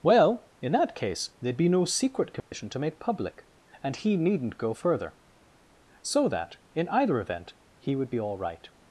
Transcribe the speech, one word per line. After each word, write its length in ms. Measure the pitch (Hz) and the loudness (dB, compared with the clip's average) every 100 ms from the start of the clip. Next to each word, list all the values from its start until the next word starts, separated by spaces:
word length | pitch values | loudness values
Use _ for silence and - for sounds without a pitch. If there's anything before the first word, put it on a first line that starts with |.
Well! 460 | - 226 170 240 - _ | 8 8 6 4 -8 _
in 120 | 127 | 0
that 240 | 240 339 | 0 0
case 400 | - 107 82 - _ | -2 -4 -4 -10 _
there'd 160 | 123 123 | -4 0
be 120 | 175 | 2
no 160 | 180 | 4
secret 480 | 175 - 262 - - | 2 0 0 0 -4
commission 360 | - - - - | -6 -12 -12 -8
to 80 | 127 | -4
make 200 | 151 - | -4 -4
public, 480 | - 190 92 - - _ _ - | -4 -2 -4 -8 -20 _ _ -8
and 120 | 139 | -8
he 220 | 131 214 196 | -2 0 2
needn't 400 | 165 196 120 - | 2 0 -2 -4
go 160 | 113 | -4
further. 420 | 110 175 147 82 - _ _ _ _ _ _ _ - | -2 0 0 -4 -12 _ _ _ _ _ _ _ -14
So 260 | - 294 285 | -2 2 2
that, 280 | 85 87 - _ | 0 -4 -12 _
in 160 | 156 170 | -4 0
either 300 | 226 262 127 | 0 2 0
event, 340 | 95 87 78 - _ _ | -2 -8 -8 -20 _ _
he 180 | - | -4
would 140 | 135 131 | -2 -2
be 100 | 120 | -2
all 200 | 104 98 | -4 -4
right. 280 | 90 85 - _ _ | -6 -8 -18 _ _